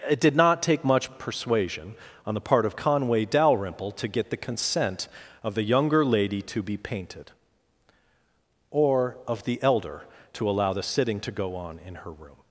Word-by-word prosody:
It 150 - +2
did 155 -3 +5
not 170 +1 +6
take 165 -3 +2
much 130 -1 +2
persuasion 115 -9 -3 0.3
on 110 - -4
the 105 - -4
part 115 - +3
of 105 - -4
Conway 125 -7 +1
Dalrymple 100 - +2
to 100 - -6
get - - -3
the - - -4
consent - - -2 0.4
of 110 -2 -5
the 110 - 0
younger 150 +7 +4
lady 100 -5 +1
to 105 +3 -5
be 100 +1 -6
painted, 95 -4 -10 1.4
or 135 -4 +2
of 115 -4 -4
the 120 0 -4
elder 135 0 +1 0.3
to 110 -3 -2
allow 100 -1 +1
the 100 0 -5
sitting 110 +1 -1
to - - -6
go 95 -3 -5
on 85 -2 -10
in 90 -1 -14
her 85 - -13
room. 80 0 -20
110 Hz, 175 wpm, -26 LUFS, 100-135 Hz, 1.4 s, not